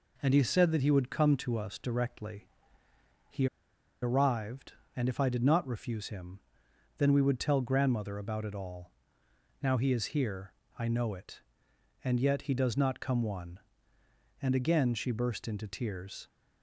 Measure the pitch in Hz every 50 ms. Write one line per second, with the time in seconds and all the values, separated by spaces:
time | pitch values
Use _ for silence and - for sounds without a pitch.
0 | _ _ _ _ - 135 131 143 131 - - 180 180 165 156 151 131 147 147 139
1 | 127 - - - 151 147 143 127 - 127 117 113 104 101 - - - 123 117 123
2 | 120 117 - - 107 101 98 101 - _ _ _ _ _ _ _ _ _ _ _
3 | _ _ _ _ _ _ - - 131 127 _ _ _ _ _ _ _ _ _ _
4 | 123 120 123 135 143 139 120 113 107 104 123 135 - - - - _ _ _ 131
5 | 120 127 127 - 139 131 120 120 120 139 156 170 - 135 123 - - 123 117 107
6 | 101 - 110 95 87 90 95 101 _ _ _ _ _ _ _ _ _ _ _ -
7 | 143 139 143 143 135 139 135 123 - 151 143 135 127 117 131 135 139 135 123 110
8 | 101 101 101 101 101 104 107 107 107 104 98 101 95 90 90 90 90 - _ _
9 | _ _ _ _ _ _ _ _ _ _ _ _ - 135 131 117 131 135 127 117
10 | - - - 151 131 107 98 95 95 - _ _ _ _ _ - 117 117 117 120
11 | 120 113 98 90 - - - - _ _ _ _ _ _ _ _ _ _ _ _
12 | - 127 123 120 127 139 139 139 - - 135 123 131 123 104 135 143 131 123 -
13 | - - 127 120 117 107 98 90 87 87 87 92 _ _ _ _ _ _ _ _
14 | _ _ _ _ _ _ _ _ - 131 131 131 123 151 170 160 135 120 120 -
15 | - 127 113 110 123 123 110 - - 117 107 101 113 101 - - 123 110 95 90
16 | 92 95 - - - _ _ _ _ _ _ _